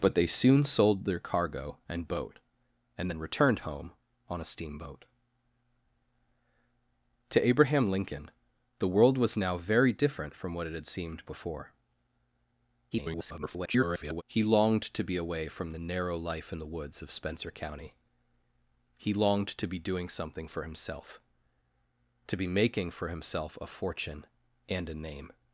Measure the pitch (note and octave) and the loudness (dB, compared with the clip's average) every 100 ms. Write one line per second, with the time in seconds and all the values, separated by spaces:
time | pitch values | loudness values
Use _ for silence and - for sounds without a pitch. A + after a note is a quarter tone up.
0 | F#2+ F2 F2 - B2+ C#3 C#3+ - G#2+ G2+ | 4 4 4 6 8 8 6 6 6 4
1 | G2 F2 - F2+ E2+ C2+ C#2 - - E2 | 0 -2 0 0 0 -4 -8 -10 -8 -6
2 | D#2+ E2 A#1 - _ _ _ _ _ - | -2 -4 -4 -10 _ _ _ _ _ -6
3 | F2+ D#2+ D#2+ - C#3+ A2 - C#2+ C#2 _ | -4 -4 -6 2 4 4 -4 -8 -12 _
4 | _ _ _ F2 E2 - D#2+ D2 D#2+ C#2 | _ _ _ -6 -4 -6 -8 -10 -12 -16
5 | - _ _ _ _ _ _ _ _ _ | -20 _ _ _ _ _ _ _ _ _
6 | _ _ _ _ _ _ _ _ _ _ | _ _ _ _ _ _ _ _ _ _
7 | _ _ _ - A#2+ B2 C3 D3 G#2+ F#2+ | _ _ _ 4 4 6 6 6 4 2
8 | G2 C#2+ C#2+ _ _ _ _ _ F#2 F#2+ | -2 -8 -12 _ _ _ _ _ 2 8
9 | B2 C3+ A#2 - F#2+ F2 F2 A2 C3 G#2+ | 8 8 2 2 0 -2 2 4 4 4
10 | C#3+ - D2+ - F2+ E2+ E2 D#2+ D#2 - | 0 0 -10 -8 -6 -4 -4 -6 -4 -4
11 | E2 D#2+ - - E2+ D#2+ - _ _ _ | -6 -8 -12 -10 -8 -8 -12 _ _ _
12 | _ _ _ _ _ _ _ _ _ - | _ _ _ _ _ _ _ _ _ -4
13 | D2 E2 - D#2+ D#2 F2+ F2+ - E2+ E2+ | -4 -4 -6 -6 -8 -6 0 2 2 -2
14 | - E2 - A2+ G#2+ G#2+ A2 A2 - - | -4 -8 -4 -2 4 6 6 2 0 -4
15 | F2+ F2 E2+ E2 D#2 - E2+ D#2+ E2+ F2+ | -2 -2 -2 -4 -4 -6 -8 -6 -6 -4
16 | F2+ E2+ E2+ E2 - E2 D#2 E2 D2 - | -2 -4 -4 -6 -8 -10 -8 -8 -8 -10
17 | D2+ - D#2 D#2 - - D#2 D#2 D#2+ _ | -4 -4 -4 -6 -10 -8 -10 -10 -14 _
18 | _ _ _ _ _ _ _ _ _ _ | _ _ _ _ _ _ _ _ _ _
19 | A2 G2+ G#2 G2+ G2+ - F#2 F#2 E2 F#2 | -2 2 4 4 0 -4 -6 -4 -4 -4
20 | F2 - E2 E2 - - D#2 D#2 - D2 | -2 -4 -6 -8 -8 -8 -6 -4 -4 -6
21 | - - _ _ _ _ _ _ _ _ | -14 -20 _ _ _ _ _ _ _ _
22 | _ _ - F#2 F#2 F#2+ A2+ - F2 - | _ _ -8 -4 0 2 2 0 -6 -6
23 | E2 E2 - F2 D#2 - - - F#2+ - | -8 -4 -2 -2 -4 -10 -12 -6 -6 -6
24 | - D2+ - _ _ _ - F#2 E2 D#2 | -8 -10 -16 _ _ _ -8 -6 -6 -8
25 | D#2 C#2+ C#2+ - _ | -10 -12 -16 -20 _